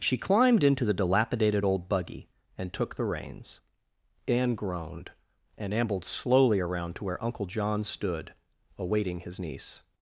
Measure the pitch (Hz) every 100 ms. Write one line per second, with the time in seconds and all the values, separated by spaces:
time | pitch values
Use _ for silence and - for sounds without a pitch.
0 | - 127 - 202 254 226 143 139 107 95
1 | 90 98 113 117 107 101 98 95 87 95
2 | 87 69 - _ _ - 92 - - -
3 | 113 80 71 53 - - _ _ _ _
4 | _ _ - 123 127 113 101 87 80 82
5 | - - _ _ _ - 101 107 117 95
6 | - - 127 127 131 101 87 87 85 85
7 | 98 90 117 - 95 104 104 107 104 -
8 | 98 82 80 - _ _ _ - 90 107
9 | 95 87 90 95 87 69 - - _ _